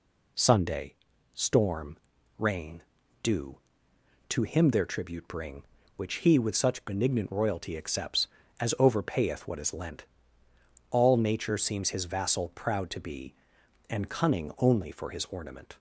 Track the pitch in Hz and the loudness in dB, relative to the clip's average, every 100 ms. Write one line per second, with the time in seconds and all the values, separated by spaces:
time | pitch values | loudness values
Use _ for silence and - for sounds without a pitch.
0 | _ _ _ - - 110 82 73 69 _ | _ _ _ 0 4 6 4 -4 -8 _
1 | _ _ _ - - 127 101 80 73 80 | _ _ _ -8 2 4 4 -2 -6 -14
2 | _ _ _ - 107 92 78 85 _ _ | _ _ _ -4 -4 -4 -8 -14 _ _
3 | _ _ 117 95 67 67 _ _ _ _ | _ _ -2 -2 -4 -14 _ _ _ _
4 | _ _ _ - 110 156 165 110 85 - | _ _ _ -2 0 4 4 4 -2 -6
5 | 85 85 - 82 78 67 - _ _ - | -6 -10 -8 -8 -8 -10 -18 _ _ -10
6 | 95 - 175 147 110 - 127 - - 101 | -8 2 4 6 4 2 0 0 -6 0
7 | 127 123 95 98 110 85 - 80 - - | 2 0 -2 0 0 0 -6 -8 -4 -6
8 | 85 - - _ _ _ 117 - 131 110 | -2 -2 -2 _ _ _ -2 6 4 4
9 | - - 90 73 - 80 73 80 85 71 | -2 -2 -2 -2 -8 -6 -6 -6 -8 -10
10 | - _ _ _ _ _ _ _ _ 123 | -18 _ _ _ _ _ _ _ _ 4
11 | 123 123 110 110 - 104 - 104 95 98 | 6 6 4 0 0 -2 0 -2 -2 -4
12 | 87 95 90 - 87 - - 101 90 95 | -4 -4 -2 -2 -2 -4 -2 -2 -4 -8
13 | 82 69 65 _ _ _ _ _ - 107 | -8 -10 -10 _ _ _ _ _ -8 -6
14 | 92 - 165 98 76 - 127 117 80 - | -4 0 0 2 -4 2 4 4 0 -8
15 | 69 - - 92 73 65 - - | -8 -8 -8 -8 -10 -14 -18 -20